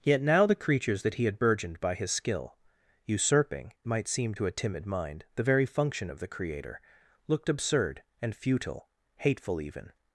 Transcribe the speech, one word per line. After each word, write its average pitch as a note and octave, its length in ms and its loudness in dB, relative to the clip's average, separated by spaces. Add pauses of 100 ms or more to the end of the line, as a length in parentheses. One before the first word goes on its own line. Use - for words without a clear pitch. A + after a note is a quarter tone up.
Yet C#3+ 180 4
now D#3+ 240 6
the G#3 100 4
creatures B2 480 2
that A2 120 0
he A#2+ 100 2
had G#2 120 0
burgeoned G#2 420 2
by F2+ 160 0
his F2+ 160 -4
skill, E2 460 -4 (480)
usurping, G#2+ 680 2 (140)
might A2+ 200 -2
seem A2+ 280 -2
to G2+ 140 -2
a F2+ 40 0
timid F#2+ 340 -4
mind, E2 400 -6 (100)
the A#2+ 80 -2
very C3+ 220 4
function C3+ 460 -2
of C#2 80 -12
the F#2 80 -8
Creator, C#2+ 540 -8 (460)
looked D3+ 220 -2
absurd C#3 540 0 (180)
and A2+ 140 -4
futile - 540 -2 (280)
hateful G2+ 440 -2
even. D2 320 -12 (220)